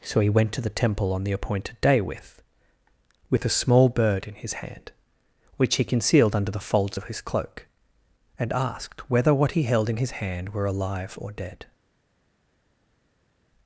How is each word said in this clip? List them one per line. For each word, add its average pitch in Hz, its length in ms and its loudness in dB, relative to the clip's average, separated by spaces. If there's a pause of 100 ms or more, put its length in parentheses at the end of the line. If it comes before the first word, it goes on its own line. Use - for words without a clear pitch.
So - 180 -2
he 104 100 4
went 110 240 2
to - 80 -4
the 113 80 -4
temple 104 440 0
on 95 100 -2
the 101 80 -2
appointed - 480 -6
day 135 220 4
with - 360 -10 (920)
with - 160 0
a 123 40 0
small 127 380 6
bird 107 400 0
in 101 60 -12
his - 220 -10
hand, - 360 -14 (640)
which - 220 2
he 120 80 2
concealed 120 500 4
under 101 160 0
the 98 80 -6
folds 101 400 0
of 98 60 -8
his - 180 -10
cloak, - 460 -6 (720)
and 117 120 -2
asked - 560 -6
whether 127 280 4
what 139 160 2
he 160 120 0
held 113 240 2
in 113 100 -2
his 123 200 -4
hand 92 320 -6
were 101 160 -2
alive 95 560 -4
or 104 100 -8
dead. 95 360 -10 (2000)